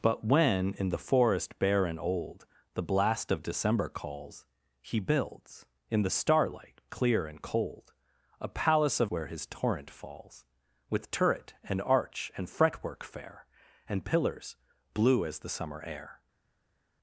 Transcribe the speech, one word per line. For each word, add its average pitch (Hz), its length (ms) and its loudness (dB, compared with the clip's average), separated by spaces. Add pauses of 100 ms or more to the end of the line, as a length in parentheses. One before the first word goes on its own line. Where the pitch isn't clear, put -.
But 113 240 2
when, 107 500 4
in 95 140 0
the 87 80 0
forest 117 640 2
bare 98 260 4
and 82 140 -4
old, 85 460 -4 (280)
The - 100 -2
blast 98 480 0
of 80 120 0
December 98 460 0
calls, 73 560 -10 (360)
He - 180 -2
builds, - 680 -4 (240)
in 107 120 2
the 98 80 2
starlight - 800 0
clear 113 380 2
and 76 140 -12
cold, - 520 -4 (460)
A - 80 -6
palace 156 520 2
of 107 120 2
where 80 180 -2
his 80 180 -8
torrent 82 440 -2
falls, - 560 -16 (440)
With - 220 -2
turret, - 420 0 (100)
and 95 180 -2
arch, - 540 0
and - 140 -6
fretwork - 540 0
fair, - 440 -14 (400)
And 98 160 0
pillars 123 520 -2 (380)
blue 110 320 4
as 78 140 -6
the - 100 -10
summer 76 340 -6
air. 76 380 -12 (800)